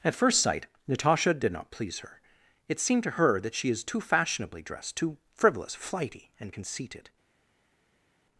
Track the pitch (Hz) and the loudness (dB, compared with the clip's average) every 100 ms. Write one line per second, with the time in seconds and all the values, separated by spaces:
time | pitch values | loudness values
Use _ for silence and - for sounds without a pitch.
0 | 170 - 254 - 110 76 - _ - 131 | 0 2 2 4 2 0 -8 _ -4 0
1 | 147 160 180 151 120 85 - - 104 - | 2 4 2 2 0 -2 -10 -8 -8 -8
2 | - - _ _ _ _ - 156 - 247 | -14 -20 _ _ _ _ -8 -4 2 2
3 | 170 135 160 98 107 - 131 110 - 117 | 0 4 4 4 -2 -2 0 0 -2 -6
4 | - 165 165 - 92 85 - - - - | 2 2 2 -4 -6 -10 -12 -10 -10 -4
5 | 165 156 _ - 214 131 - - - 185 | -4 -4 _ 4 4 4 -8 -10 -8 -6
6 | 143 - _ _ 104 107 95 - 127 - | -6 -8 _ _ -12 -10 -10 -8 -10 -12
7 | - _ _ _ _ _ _ _ _ _ | -18 _ _ _ _ _ _ _ _ _
8 | _ _ _ | _ _ _